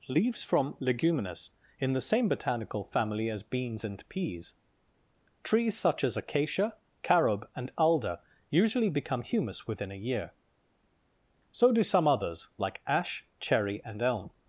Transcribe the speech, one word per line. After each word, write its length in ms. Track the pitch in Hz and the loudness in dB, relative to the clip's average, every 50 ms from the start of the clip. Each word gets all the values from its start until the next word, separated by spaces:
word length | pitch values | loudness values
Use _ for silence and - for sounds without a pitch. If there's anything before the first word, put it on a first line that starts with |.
| - - | -8 2
Leaves 320 | 127 160 214 247 233 - | 2 2 2 2 -2 -4
from 340 | - - 180 151 135 143 - - | -4 0 2 2 2 0 -4 -2
leguminous 720 | 127 127 123 120 - 170 170 139 101 92 87 - - - _ _ _ _ _ | 0 0 0 2 2 2 2 0 -2 -4 -4 -6 -8 -8 _ _ _ _ _
(in 160 | _ 139 131 131 | _ -2 0 0
the 80 | 131 | 0
same 260 | - - - 247 247 | 2 2 2 2 2
botanical 560 | 185 143 - - 139 123 117 110 - - 107 95 | 0 0 -2 -2 -4 -2 -2 -4 -4 -4 -6 -6
family 460 | - - 131 113 107 107 107 110 110 | -2 -2 -2 -2 0 -2 -2 -2 -2
as 140 | 110 101 101 | -4 -6 -6
beans 420 | _ - 127 127 120 113 107 - | _ -4 -4 -4 -4 -6 -4 -4
and 240 | 104 101 95 - _ | -6 -6 -8 -12 _
peas) 460 | - 190 190 131 90 85 85 - - _ _ _ _ _ _ _ _ _ _ _ _ _ _ _ _ _ _ | -4 -4 -4 -4 -4 -6 -10 -12 -14 _ _ _ _ _ _ _ _ _ _ _ _ _ _ _ _ _ _
trees 340 | - - 226 233 226 - - | 0 0 2 2 0 -2 2
such 260 | - 160 147 - - | 0 0 0 2 0
as 120 | 123 101 | 0 0
acacia, 640 | 110 - - - 143 151 151 - - 196 233 - _ _ _ _ _ | -2 -6 -2 -2 -2 0 0 0 0 0 -2 -2 _ _ _ _ _
carob, 480 | - - 175 175 151 117 104 101 - - _ | 0 2 4 4 4 4 2 0 -4 -10 _
and 160 | 135 123 - _ | -8 -8 -8 _
alder 420 | - 160 160 170 143 110 95 87 - _ _ _ _ _ _ | 2 4 4 4 2 0 -4 -6 -6 _ _ _ _ _ _
usually 380 | - 165 214 220 - 254 226 202 | 2 4 4 4 2 2 0 2
become 340 | 143 147 - - 135 120 | 0 -2 -2 -2 -4 -4
humus 460 | 113 - - 226 147 101 90 - - - | -2 -2 -2 0 0 -2 -4 -6 -6 -6
within 240 | 107 - 104 95 | -4 -4 -4 -6
a 60 | 98 98 | -6 -6
year. 340 | 101 127 127 107 85 82 _ _ _ _ _ _ _ _ _ _ _ _ _ _ _ _ _ _ _ _ _ _ _ _ | -4 -2 -2 -2 -4 -6 _ _ _ _ _ _ _ _ _ _ _ _ _ _ _ _ _ _ _ _ _ _ _ _
So 220 | - - 233 254 233 | 0 4 4 4 6
do 100 | 226 202 | 4 2
some 240 | - - 185 160 151 | 4 4 4 4 4
others 400 | 139 107 101 87 85 - - - _ | 2 2 0 -4 -4 -6 -8 -10 _
like 240 | - 101 95 - - _ | -4 -4 -4 -4 -6 _
ash, 420 | - 139 165 185 - - - - _ _ _ | -2 -2 -2 -2 -4 -8 -8 -10 _ _ _
cherry, 420 | - - 143 113 104 101 104 - - | -2 0 2 2 2 0 -2 -4 -6
and 180 | 117 104 107 | -10 -6 -2
elm. 280 | 120 127 120 107 - - _ _ _ | 0 0 0 -2 -6 -10 _ _ _